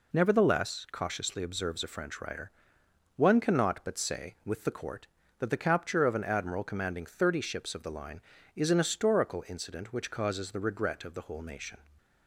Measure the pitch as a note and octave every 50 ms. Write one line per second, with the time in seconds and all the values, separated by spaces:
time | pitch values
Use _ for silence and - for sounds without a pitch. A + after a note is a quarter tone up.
0 | _ _ - D#3 F3+ G3+ G#3 A3+ G#3 C#3+ F2 D#2 F#2+ - - - - - - -
1 | F#2 F2 - - - - - G2+ F2+ F2 F#2 F#2 F#2+ E2+ E2 - D#2+ D#2 - -
2 | D#2 D2+ - - - - D2+ D2+ D#2 - _ _ _ _ _ _ _ _ _ _
3 | _ _ _ - C#3 F3+ A3 A#3 - - F#3 C3 A2 F#2 F2 - _ F2+ - -
4 | - - - - C#2+ - - _ _ G2 G#2+ - - - - - - C#2+ - -
5 | - _ _ _ _ _ _ _ C3 A2+ D3 - - E3 E3 F3 - - - E3+
6 | D3 B2+ A2 A2+ G2+ - G#2+ G#2 F#2 F2+ F2+ F#2 G2+ - G#2 G2 F#2+ F#2 F2 F2
7 | E2 - - - F3+ F3 F3 D#3 A#2+ - - F2 - - - - - D#2+ D#2 D2+
8 | C#2+ D2 D2+ G2 _ - - - - _ _ - D3+ D#3 E3+ F3 D#3+ - - -
9 | - A3 A3 F#3 B2+ - - F2 - - F2+ E2+ - - E2 E2 G2+ - - A#2+
10 | - - - - G#2+ G#2 G2 G2 F#2+ F#2 G2 G2+ G2 A2 G2+ G#2+ A2 F2 D#2+ -
11 | - F2 E2+ F2+ - - D#2+ D#2 E2 D#2+ C#2+ C#2 - - - - - - _ _
12 | _ _ _ _ _